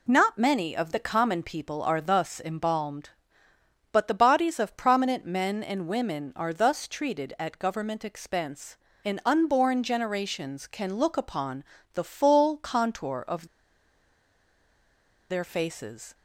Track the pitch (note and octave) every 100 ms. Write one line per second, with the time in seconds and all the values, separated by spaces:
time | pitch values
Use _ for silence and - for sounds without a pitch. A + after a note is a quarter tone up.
0 | - C4+ A4 - B3+ C4+ E3 - D#3+ -
1 | - A3 A3+ F3 - D#3+ D3 D3+ C3 D#3+
2 | D#3 F#3+ D#3+ - D#3+ D#3+ E3 D#3+ D3 C#3+
3 | - _ _ _ _ _ _ _ _ -
4 | - G3 A#3+ D4+ E4+ D4 G#3 - B3+ B3+
5 | B3+ B3+ E3+ F#3 F#3+ G#3+ - G3 E3 F#3
6 | A#3+ D3+ C#3+ - E3 E3 A#3 D4 - -
7 | D4 D#3 C3+ - D#3+ - F#3 G#3+ G#3+ A3
8 | G#3+ - - F3+ D3+ C#3+ - - _ _
9 | G#3 G3 A#3 D#4+ D#4+ C4+ C4 B3+ A#3 A#3
10 | A3+ G3+ G3 - C#3 C#3 - - F#3+ G3+
11 | D#4+ - - D#3 C#3 C3 - - _ -
12 | E3 - C#4+ D4 D4+ D4+ - B3 A#3 A3
13 | C#3 C3 - E3+ E3 _ _ _ _ _
14 | _ _ _ _ _ _ _ _ _ _
15 | _ _ _ F3+ F3 F3+ E3 - A2 A2
16 | - -